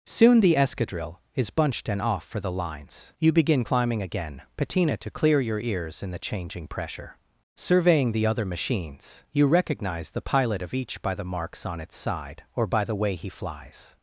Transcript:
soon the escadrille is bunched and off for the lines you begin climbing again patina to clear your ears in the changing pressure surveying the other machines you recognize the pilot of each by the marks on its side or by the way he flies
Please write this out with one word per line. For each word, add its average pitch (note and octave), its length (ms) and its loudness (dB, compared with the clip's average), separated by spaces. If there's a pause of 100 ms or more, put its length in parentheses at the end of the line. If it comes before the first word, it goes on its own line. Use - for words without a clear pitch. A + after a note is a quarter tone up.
soon A#3+ 340 8
the F3 180 6
escadrille G2 600 0 (160)
is B2+ 160 0
bunched D3+ 360 0
and G2+ 140 0
off G2+ 240 -2
for - 140 -6
the F#2 120 -2
lines D#2+ 680 -8
you D#3+ 120 6
begin D3+ 320 2
climbing A#2+ 400 0
again E2 420 -6 (140)
patina D3+ 420 0
to - 120 -8
clear D#3 300 2
your A2+ 200 -2
ears F#2 420 -4
in F#2 100 -6
the F2 60 -6
changing E2+ 500 -6
pressure - 480 -8 (400)
surveying E3 560 4
the A2 120 2
other A2 200 0
machines F2+ 880 -6
you C#3+ 160 4
recognize G2 640 0
the A2+ 100 -6
pilot A#2 400 0
of F2 100 -8
each C3 300 -6
by G2 120 -2
the F2+ 100 -6
marks F2 420 -6
on E2+ 140 -4
its - 160 -8
side D2 480 -6 (100)
or A#2 120 0
by G#2 180 0
the G#2+ 100 -4
way G2+ 220 0
he G2 120 -8
flies D#2 760 -10